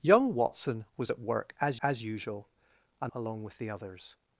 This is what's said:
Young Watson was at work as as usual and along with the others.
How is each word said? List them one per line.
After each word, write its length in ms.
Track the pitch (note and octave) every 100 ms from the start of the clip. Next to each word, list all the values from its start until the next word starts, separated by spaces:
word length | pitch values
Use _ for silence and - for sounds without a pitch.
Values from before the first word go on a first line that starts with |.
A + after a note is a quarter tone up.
Young 300 | D3 A3 C4+
Watson 520 | B2+ A#2 - - A2+ G#2+ -
was 140 | A#2+
at 100 | B2
work 340 | A2 A2+ - -
as 220 | D3 B2
as 220 | C#3 B2+
usual 440 | A2+ G#2+ A2+ G#2 - _ _ _ _ _
and 100 | B2+
along 280 | B2 A2+ A2
with 160 | G#2+ -
the 100 | A2
others. 460 | G#2 G2+ F2+ - - _